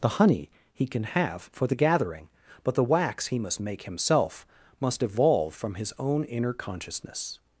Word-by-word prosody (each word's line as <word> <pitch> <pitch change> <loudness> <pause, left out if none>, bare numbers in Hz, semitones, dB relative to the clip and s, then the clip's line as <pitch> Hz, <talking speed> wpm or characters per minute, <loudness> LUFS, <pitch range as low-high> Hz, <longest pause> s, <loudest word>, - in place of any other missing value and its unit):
The - - +1
honey - - +6 0.2
he 135 - -1
can 125 -3 -3
have 175 +10 -1
for 130 - 0
the 135 - 0
gathering, 125 - +2 0.3
but 130 - 0
the 130 - +5
wax 160 +7 +2
he 125 - -2
must 110 - -2
make 105 -1 -6
himself 90 -3 +1 0.3
must 130 -1 0
evolve 115 - +4
from 110 -4 -6
his 110 +2 -5
own 145 +3 0
inner 120 -2 -2
consciousness. 95 -7 -7
125 Hz, 175 wpm, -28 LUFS, 105-135 Hz, 0.3 s, honey